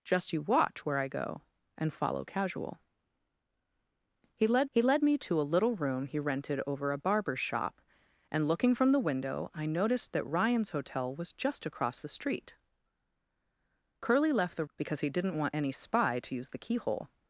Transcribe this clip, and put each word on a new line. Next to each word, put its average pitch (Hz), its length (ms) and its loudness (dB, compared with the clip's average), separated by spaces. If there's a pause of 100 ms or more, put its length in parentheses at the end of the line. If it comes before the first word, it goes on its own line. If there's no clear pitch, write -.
Just - 300 0
you 156 80 -2
watch 220 440 0
where 143 120 0
I 139 100 0
go, - 340 -6 (360)
and 160 160 0
follow 69 320 -2
casual." - 540 -4 (1600)
He 220 120 2
led 254 240 4
he 233 120 4
led 277 200 4
me 294 160 4
to - 220 0
a 147 120 0
little 208 240 4
room 139 320 0
he 151 100 -4
rented 143 480 -2
over 143 260 -2
a 143 60 -2
barber's 185 420 0
shop, - 400 -4 (520)
and 156 160 2
looking 247 260 4
from 262 160 4
the 269 160 4
window 135 480 -2
I 156 120 -4
noticed 202 460 0
that 151 160 -2
Ryan's 214 420 0
hotel 131 440 -4
was 170 180 -8
just - 320 -4
across - 380 -2
the 151 80 -8
street. - 460 -6 (1500)
Curly 285 320 4
left 185 240 0
the 160 80 -2 (100)
because 151 240 -4
he 147 100 0
didn't 180 280 -2
want 151 180 -2
any 143 160 0
spy 139 480 0
to - 160 -8
use 123 140 -6
the - 100 -10
keyhole. - 480 -2 (220)